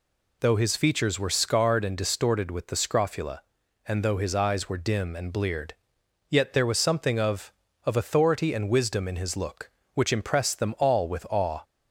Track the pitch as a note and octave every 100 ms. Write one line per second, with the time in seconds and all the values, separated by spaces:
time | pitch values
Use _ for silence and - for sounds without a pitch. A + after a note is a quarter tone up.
0 | _ _ _ _ A#2+ A2 A2+ - D#3 D3
1 | A2 F#2 F#2+ - - A2+ A2+ A2+ G2+ F#2
2 | F#2+ - A#2+ G#2+ F#2 F2 - - - A#2
3 | G2+ - D2 C#2 _ _ _ _ - G#2+
4 | G#2+ G2+ G2+ G2 G2+ G2+ - F#2 F2 G#2
5 | F2+ E2+ F2+ G2+ G2 D#2+ D2+ - _ _
6 | _ _ _ C#3+ C3 C3+ A#2+ A2+ - E3
7 | C#3 A2+ G#2+ G2+ - _ _ _ - A#2
8 | - D3+ D#3+ D#3 D#3+ A#2 G2+ B2+ A#2 G#2
9 | F#2 F2+ F#2 F#2+ E2 - - _ _ -
10 | B2 A2+ - D3 B2+ - G#2+ A2+ C#3 A#2
11 | E2+ F2 - G#2 F2 D#2 - _ _